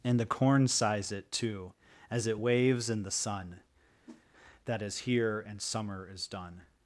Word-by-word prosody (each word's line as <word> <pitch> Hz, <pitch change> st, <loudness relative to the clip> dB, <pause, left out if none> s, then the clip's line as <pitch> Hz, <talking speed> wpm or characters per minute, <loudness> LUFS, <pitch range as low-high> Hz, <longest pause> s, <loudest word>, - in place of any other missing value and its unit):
And 120 Hz, -1 st, +3 dB
the 115 Hz, -, +1 dB
corn 135 Hz, +3 st, +5 dB
sighs 105 Hz, -5 st, +2 dB
it, 100 Hz, -2 st, -9 dB
too, 100 Hz, -5 st, -3 dB, 0.4 s
as 120 Hz, 0 st, -1 dB
it 110 Hz, -1 st, -1 dB
waves 120 Hz, +1 st, +3 dB
in 110 Hz, -3 st, -2 dB
the 95 Hz, -, -10 dB
sun, 95 Hz, -5 st, -2 dB, 1.1 s
That 115 Hz, -2 st, -3 dB
is 100 Hz, -2 st, -4 dB
here 115 Hz, -4 st, +1 dB
and 105 Hz, -2 st, -12 dB
summer 100 Hz, -4 st, -4 dB
is 90 Hz, -2 st, -6 dB
done. 90 Hz, -2 st, -12 dB
110 Hz, 165 wpm, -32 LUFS, 100-120 Hz, 1.1 s, corn